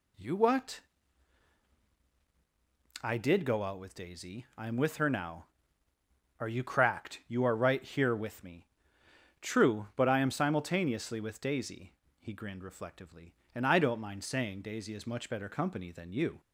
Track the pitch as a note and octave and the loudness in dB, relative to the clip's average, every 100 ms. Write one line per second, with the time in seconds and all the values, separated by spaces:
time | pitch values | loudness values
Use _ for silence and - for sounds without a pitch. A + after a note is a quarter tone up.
0 | _ - G#2 F#3+ A3+ C4 - - _ _ | _ -12 -6 4 4 4 -2 -16 _ _
1 | _ _ _ _ _ _ _ _ _ _ | _ _ _ _ _ _ _ _ _ _
2 | _ _ _ _ _ _ _ _ _ - | _ _ _ _ _ _ _ _ _ -8
3 | A#2 A#2+ B2 F#3+ C3 A2 G2 G2 F#2+ - | -4 0 2 2 2 0 -2 -6 -12 -12
4 | F2 E2+ F2+ G#2+ - - A2+ A#2 D3+ - | -14 -12 -12 -12 -14 -10 -4 0 0 2
5 | D3+ A2+ E2+ E2 - _ _ _ _ _ | 0 0 -4 -10 -16 _ _ _ _ _
6 | _ _ _ _ A2+ A#2+ B2 - A#2+ G2 | _ _ _ _ -4 -2 0 4 6 4
7 | - - _ A#2 B2 A2+ B2+ C3+ - - | -10 -16 _ 2 2 4 4 2 -2 2
8 | C3 A2+ G#2+ - F2+ F2 _ _ _ _ | 2 2 -2 -8 -16 -18 _ _ _ _
9 | _ - _ _ - B3+ E3 G#2+ G#2+ - | _ -20 _ _ 0 6 6 6 -4 2
10 | B2+ C3+ C3+ - D3 D3+ D3 F#3 E3 A2 | 4 6 4 2 2 2 0 0 0 -2
11 | - A2+ A2 - C3+ C#3+ G#2+ - - _ | -4 -6 -6 -6 -2 -2 -4 -12 -18 _
12 | _ _ - G#2 G#2+ F#2+ F#2 - F2+ - | _ _ -14 -10 -10 -8 -12 -10 -12 -12
13 | F2+ E2 E2+ _ _ A#2+ C3 F3 C#3+ A#2 | -18 -18 -20 _ _ -2 4 4 4 0
14 | G#2+ G2 - C3 A2+ F#2+ G#2+ A2 G2+ G#2 | -4 -8 -4 -2 -2 -6 -8 -8 -8 -8
15 | A#2 A#2 - A2 G2+ - F3+ G#2+ F2+ E2+ | -6 -6 -6 -6 -6 -4 -4 -4 -8 -12
16 | E2+ G#2 D#3 D2+ _ | -8 -2 -2 -4 _